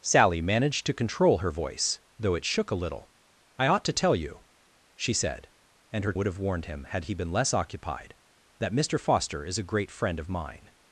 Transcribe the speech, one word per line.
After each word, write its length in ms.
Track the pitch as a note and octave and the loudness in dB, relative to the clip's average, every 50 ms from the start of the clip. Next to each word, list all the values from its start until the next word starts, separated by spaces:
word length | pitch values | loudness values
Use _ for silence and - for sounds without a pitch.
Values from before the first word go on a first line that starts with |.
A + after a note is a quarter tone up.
| - | 0
Sally 380 | - - C#3 A2+ F#2+ F2 E2 | 4 6 6 8 6 6 2
managed 460 | E2 F#2 G#2 A#2 C3 D3 C#3 - - | 0 2 2 2 2 2 0 -2 -2
to 80 | - - | -4 -2
control 440 | - A#2+ G#2 - - F#3 F3 A#2+ E2 | -2 -2 -4 2 4 4 6 6 4
her 120 | F#2+ F2 | 2 -2
voice, 480 | D2 E2 D#2 - - - - - - - _ _ _ | -2 -2 -4 -4 -4 -4 -4 -4 -4 -6 _ _ _
though 160 | - A2 G2 F2 | -2 0 0 0
it 100 | E2 - | 0 0
shook 280 | - - - G#3 - | -2 -2 -2 -2 -2
a 100 | A#2 F2+ | -2 -2
little. 300 | F2 D#2+ C#2+ G#1+ - _ _ _ _ _ _ _ _ _ _ | -2 -4 -4 -8 -12 _ _ _ _ _ _ _ _ _ _
"I 100 | - C3 | 0 2
ought 160 | C#3 F3 G#3 - | 4 4 2 2
to 80 | - | -2
tell 240 | - - - C4+ B2 | -2 2 4 4 4
you," 300 | F2+ D#2 C#2+ - - - _ _ _ _ _ _ _ _ _ _ | 4 0 -6 -10 -16 -20 _ _ _ _ _ _ _ _ _ _
she 180 | - - - A2+ | -6 -2 -2 0
said, 360 | - - D#2+ B1+ - - - _ _ _ _ _ _ _ _ | 0 0 -2 -4 -6 -12 -20 _ _ _ _ _ _ _ _
and 140 | - G#2+ G2+ | -6 -2 -2
her 80 | G#2 F#2 | 0 0
would 100 | F#2+ G2+ | 2 0
have 140 | G#2 E2+ F#2+ | 0 0 -2
warned 240 | G2 G2 F#2 E2+ E2 | -2 -2 -2 -2 -4
him 220 | - D#2 D2 C#2 | -6 -10 -10 -10
had 180 | - - F#2 F2 | -6 -6 -6 -4
he 100 | - G2+ | -4 -4
been 200 | F2 F2+ E2 E2+ | -4 -4 -2 0
less 180 | G#2+ C3+ - | 0 0 2
occupied, 640 | - G2+ E2+ - - - - F2 C2+ A#1 - - - _ _ _ _ _ _ _ _ _ | 0 0 -2 -2 -8 -10 -8 -8 -8 -8 -10 -18 -20 _ _ _ _ _ _ _ _ _
"that 120 | A2+ F2+ | -4 0
Mister 260 | G2 C3+ D#3 - - | 0 0 0 0 -2
Foster 460 | C#3+ - - C3+ F#2+ - - - D2 D2 | -2 2 2 2 2 2 -2 -6 -8 -6
is 140 | F2 F#2 | -6 -6
a 120 | G#2 G2 - | -6 -4 0
great 220 | A2 G#2 G2+ - | 0 0 0 -2
friend 280 | - - A#2+ G2 E2+ D#2+ | -4 -4 -2 -2 -2 -4
of 100 | D#2 F2 | -4 -6
mine." 400 | F#2 F2 D#2+ C2+ G#1+ - - - _ _ _ _ | -6 -6 -6 -8 -12 -16 -20 -20 _ _ _ _